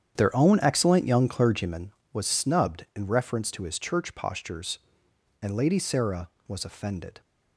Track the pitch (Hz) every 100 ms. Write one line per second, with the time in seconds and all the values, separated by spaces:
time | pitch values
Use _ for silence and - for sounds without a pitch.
0 | _ - 101 123 160 208 143 - 170 180
1 | - 123 123 - 120 107 90 82 95 _
2 | _ 110 101 - 135 170 98 80 - -
3 | 98 120 - 117 107 - 87 - - 175
4 | 175 - 98 98 - 82 85 - _ _
5 | _ _ _ _ 101 104 147 190 - 135
6 | 113 87 92 _ - 98 95 - 104 95
7 | - - _ _ _